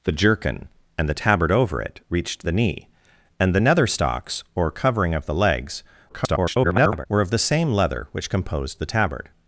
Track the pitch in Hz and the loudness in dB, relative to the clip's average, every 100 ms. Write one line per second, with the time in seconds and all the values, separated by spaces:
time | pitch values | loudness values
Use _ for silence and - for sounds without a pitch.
0 | - 76 104 107 - 53 - _ _ - | -2 2 2 2 -2 -6 -12 _ _ -4
1 | 76 76 110 101 80 104 120 64 50 - | -2 0 2 2 4 2 2 -2 -6 -12
2 | _ 87 - - 85 90 117 - - _ | _ -4 -4 -6 -2 0 0 -4 -14 _
3 | _ _ _ _ 95 90 120 170 120 - | _ _ _ _ 2 4 4 4 2 0
4 | 69 60 - - - - 82 - 131 110 | -2 -2 -8 -12 -8 -2 -2 0 0 2
5 | 87 80 - 80 101 64 64 - - - | 0 0 -2 0 2 0 -4 -14 -16 -20
6 | _ - - - 110 123 123 92 139 82 | _ -8 -2 0 0 2 2 2 2 0
7 | - 104 92 110 - 151 165 104 82 64 | 0 0 2 0 0 0 2 2 0 -2
8 | - - - 95 - 76 67 - - 110 | -8 -8 -2 -4 -2 -4 -6 -8 -4 -2
9 | 95 64 - _ | -2 -4 -14 _